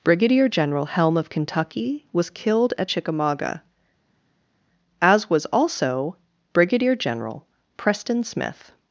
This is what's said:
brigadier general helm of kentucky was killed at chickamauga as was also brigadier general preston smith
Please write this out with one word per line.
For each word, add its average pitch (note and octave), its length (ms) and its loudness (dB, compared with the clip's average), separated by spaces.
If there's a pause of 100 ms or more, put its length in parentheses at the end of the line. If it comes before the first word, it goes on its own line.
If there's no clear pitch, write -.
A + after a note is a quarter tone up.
brigadier A#3 460 4
general C#3+ 360 0
helm D#3+ 300 2
of D#3+ 140 -2
kentucky A3 800 -4
was F3 200 -2
killed A3+ 440 0
at F#3 140 -4
chickamauga D3+ 760 -4 (1400)
as G3+ 300 4
was D#3 160 2
also D3+ 680 -2 (360)
brigadier A#3+ 440 4
general A#2 500 -6 (300)
preston A#3 480 -2
smith - 480 -8 (180)